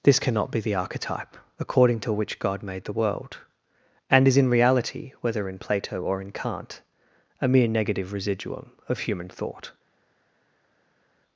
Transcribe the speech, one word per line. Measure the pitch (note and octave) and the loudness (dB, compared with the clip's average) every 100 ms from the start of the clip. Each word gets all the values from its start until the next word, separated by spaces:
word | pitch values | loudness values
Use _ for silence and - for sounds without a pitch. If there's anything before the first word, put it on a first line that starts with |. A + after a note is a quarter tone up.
This | - C3 | 6 4
cannot | - A2 F2 | 2 0 0
be | B2+ | -2
the | G#2+ | -2
archetype | F#2+ F2+ - - - - - _ _ | -2 -4 -6 -6 -6 -8 -18 _ _
according | - - B2 A2+ | -2 4 4 4
to | A2 | -2
which | G#2 G#2 - | -4 -4 -4
God | G#2 G2 | -4 -4
made | G2+ F#2+ | -6 -8
the | - | -6
world, | G#2+ A2 G2+ C3 - - _ _ _ _ _ _ | -2 -2 -2 -10 -18 -20 _ _ _ _ _ _
and | C3 C3+ | 6 6
is | |
in | C3 C3 | 6 4
reality, | A#2+ A#2+ C3 - G2 C3 - | 4 4 4 0 -10 -12 -6
whether | A#2 A2 G2 | -4 -4 -6
in | F#2+ | -8
Plato | - G#2 - G2 | -2 -2 -2 -4
or | F2 G2 | -2 -2
in | G2 | -4
Kant, | - A#2+ G2 - - _ _ _ _ _ _ | -6 -4 -4 -8 -18 _ _ _ _ _ _
a | B2+ | 4
mere | C3 A#2 | 4 4
negative | A2 G#2+ G2 F#2 | 2 0 -2 -4
residuum | G2+ G2 G2 F#2+ - - _ - | -4 -2 -4 -6 -10 -12 _ -8
of | - | -4
human | - F#2 F2+ | -4 -4 -6
thought. | - - - - _ _ _ _ _ _ _ _ _ _ _ _ _ _ _ _ | -8 -8 -8 -18 _ _ _ _ _ _ _ _ _ _ _ _ _ _ _ _